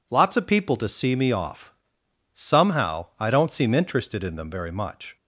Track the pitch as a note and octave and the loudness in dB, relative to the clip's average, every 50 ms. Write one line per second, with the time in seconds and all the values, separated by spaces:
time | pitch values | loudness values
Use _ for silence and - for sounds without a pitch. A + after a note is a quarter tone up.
0 | _ _ A#2+ C3+ F3+ F#3+ - B3 F3+ - G#3 G#3 G3+ - B2+ G#2+ A#2 G#2 - - | _ _ 4 4 4 4 4 -4 0 2 0 0 2 0 -2 0 0 -4 -2 -2
1 | - B2+ B2+ B2+ C3+ B2+ A#2+ F#2+ E2+ D#2 - - - - _ _ _ _ _ _ | 0 0 0 2 2 0 0 0 -4 -6 -10 -14 -20 -20 _ _ _ _ _ _
2 | _ _ _ _ _ _ _ - - - - D3 F3 G3+ F3 D3 A2 E2 D#2 E2 | _ _ _ _ _ _ _ -10 -2 2 4 4 4 4 2 0 -2 -2 -4 -6
3 | F2 _ _ _ A2 A2 B2 C#3 - C3+ - - C3+ A2+ A#2 D3 F3+ - - B2 | -10 _ _ _ -2 2 2 2 2 0 0 0 0 2 2 2 0 0 -2 -4
4 | - - - G#2 F#2 F2+ D#2+ D#2+ D#2+ D#2+ F#2 F#2 F2 E2+ E2+ G2+ G#2 E2+ - _ | -4 -2 -8 -6 -6 -6 -6 -8 -10 -8 -8 -8 -8 -8 -6 -6 -6 -8 -8 _
5 | - - - _ _ | -20 -20 -20 _ _